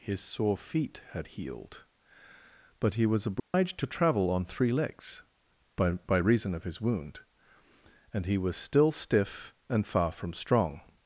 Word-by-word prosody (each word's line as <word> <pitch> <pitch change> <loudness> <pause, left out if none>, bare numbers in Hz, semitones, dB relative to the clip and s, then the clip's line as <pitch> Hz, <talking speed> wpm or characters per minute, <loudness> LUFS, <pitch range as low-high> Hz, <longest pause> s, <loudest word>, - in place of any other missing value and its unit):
His 100 -4 -3
sore 105 0 0
feet 160 - -4
had - - -9
healed, - - -10 1.0
but - - +1
he 115 -1 +3
was 110 0 +2
obliged 180 - 0
to - - -2
travel 150 - +3
on 90 0 0
three 120 +7 +1
legs 125 - -2 0.5
by 90 -3 +3
by 90 +2 0
reason 100 0 +3
of 80 - -9
his 90 +1 -7
wound, 105 - -2 0.9
and 95 - -3
he 100 +1 +1
was 90 -2 -2
still 150 +2 +5
stiff 105 -9 0 0.2
and 105 -2 +2
far 85 -6 +1
from 85 +1 -8
strong. - - +1
100 Hz, 155 wpm, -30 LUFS, 90-120 Hz, 1.0 s, still